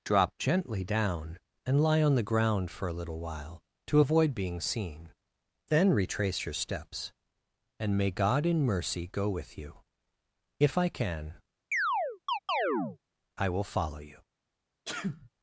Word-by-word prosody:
Drop - - +3
gently 125 - 0
down, 90 -5 -1 0.3
and 135 +3 +4
lie 155 0 +5
on 150 -2 +5
the 125 - +4
ground 110 -4 +1
for 95 - -5
a 85 - -3
little 85 -1 -6
while, 80 0 -9 0.2
to 150 0 +5
avoid 155 +1 +6
being 90 -7 -4
seen; 85 -6 -4 0.6
then 165 +6 +6
retrace 100 - +1
your - - -5
steps, - - -4 0.7
and 100 -2 +1
may 100 -1 +2
God 120 - +2
in 165 -4 +3
mercy 90 -6 -1
go 100 +2 -2
with 95 -3 -5
you. - - -12 0.8
If 145 +4 +4
I 180 0 +4
can, 80 - -4 2.0
I 100 -1 +1
will 95 +3 -1
follow 80 -7 -3
you." 75 0 -17
100 Hz, 135 wpm, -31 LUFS, 85-135 Hz, 2.0 s, avoid